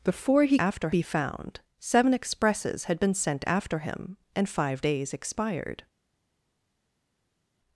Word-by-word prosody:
Before 265 +10 +4
he 280 -1 +5
after 180 -6 -1
be 175 +1 +2
found, - - -5 0.2
seven 250 +1 +4
expresses 220 -3 -1
had 175 -2 -2
been 200 -1 +3
sent 160 -8 -1
after 175 -2 -1
him, 195 +3 -9 0.2
and 200 0 0
five 140 -8 -2
days 140 -1 -1
expired. 215 +9 -5
190 Hz, 125 wpm, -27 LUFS, 160-215 Hz, 0.2 s, he